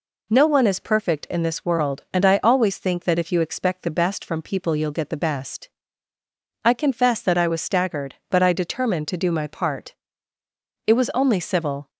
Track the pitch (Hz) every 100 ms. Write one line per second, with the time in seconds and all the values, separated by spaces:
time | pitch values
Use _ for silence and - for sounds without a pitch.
0 | _ _ _ 233 302 285 226 190 - 214
1 | - 151 - 170 165 156 175 170 147 135
2 | _ 185 190 196 220 262 214 - 185 175
3 | - 170 165 175 160 - 180 185 170 156
4 | 175 196 - 160 - 190 - 151 151 147
5 | 151 147 160 139 120 - - _ _ _
6 | _ _ _ _ _ _ 220 247 294 -
7 | 247 226 - 175 170 165 - 185 180 151
8 | 139 - _ 180 185 175 175 - 254 170
9 | 151 175 180 165 151 - 165 135 - _
10 | _ _ _ _ _ _ _ _ - 233
11 | 247 - 214 190 - 180 156 139 -